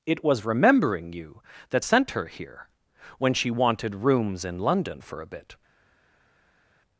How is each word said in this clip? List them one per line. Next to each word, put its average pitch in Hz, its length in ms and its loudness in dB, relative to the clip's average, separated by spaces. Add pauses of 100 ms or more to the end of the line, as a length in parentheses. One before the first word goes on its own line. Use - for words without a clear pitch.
It 160 160 -2
was 127 220 2
remembering 113 680 2
you 80 300 -14 (260)
that 127 160 0
sent 254 280 2
her 85 160 -6
here, - 420 -14 (480)
when 131 160 2
she 123 180 -2
wanted 117 460 0
rooms 104 480 0
in 87 120 -6
London 131 460 -2
for 78 220 -14
a 82 40 -12
bit. - 300 -16 (1400)